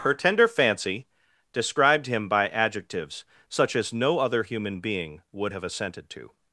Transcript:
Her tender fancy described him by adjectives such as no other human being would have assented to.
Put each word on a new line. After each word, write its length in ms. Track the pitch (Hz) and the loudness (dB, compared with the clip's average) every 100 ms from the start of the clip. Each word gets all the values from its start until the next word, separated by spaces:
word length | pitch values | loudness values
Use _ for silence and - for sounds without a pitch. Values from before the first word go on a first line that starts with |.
Her 140 | 135 | 0
tender 320 | 139 175 214 233 | 2 2 4 4
fancy 580 | - 123 98 98 101 - _ _ _ _ | 4 2 2 -4 -6 -10 _ _ _ _
described 540 | 123 110 - 139 151 127 | -4 -2 4 4 4 0
him 200 | 117 101 | -4 2
by 200 | 104 101 | 2 2
adjectives 760 | 113 110 107 - 95 76 - - _ _ | 0 -2 -2 -8 -8 -8 -12 -16 _ _
such 260 | - 135 | 0 2
as 180 | 123 107 | 0 -2
no 240 | 117 131 170 | -2 0 0
other 240 | 127 120 | 0 0
human 380 | 107 113 104 95 | -2 -6 -6 -6
being 420 | 107 95 82 76 _ | -4 -4 -6 -12 _
would 220 | 98 101 | -6 -6
have 140 | 98 | -4
assented 440 | 90 - 101 - - | -8 -6 -8 -8 -16
to. 200 | - 57 _ _ | -18 -18 _ _